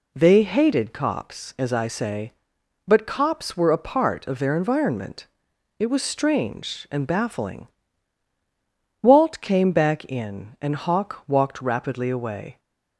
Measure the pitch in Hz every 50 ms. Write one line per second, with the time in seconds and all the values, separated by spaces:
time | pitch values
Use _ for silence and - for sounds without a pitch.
0 | _ _ _ 135 160 175 190 214 214 190 185 254 311 311 247 131 110 107 - -
1 | 139 117 95 - - _ - - - - - - 135 120 123 117 113 113 - -
2 | 127 107 104 104 107 110 _ _ _ _ _ _ _ _ _ _ _ - 208 214
3 | 220 - - - 285 311 330 - - - - 175 170 165 151 160 - - - 269
4 | 233 131 90 - - - 135 120 139 135 147 165 185 226 262 302 302 202 123 98
5 | 98 - - - - _ _ _ _ _ _ _ _ _ _ _ 208 233 269 269
6 | - - - - - 302 311 233 131 - - - - - - - - _ - 147
7 | 139 131 165 196 233 226 - - 110 95 - - - _ _ _ _ _ _ _
8 | _ _ _ _ _ _ _ _ _ _ _ _ _ _ _ _ _ _ _ _
9 | - 226 269 294 320 320 - - - - 196 185 190 190 165 170 151 151 156 151
10 | - - 135 123 113 104 101 98 101 107 127 _ - 143 147 143 - 175 175 190
11 | 208 - - - _ - 139 135 135 139 - - 123 127 117 123 - 143 120 120
12 | 123 127 127 123 120 113 104 98 101 - 127 _ _ _ _ _ _ _ _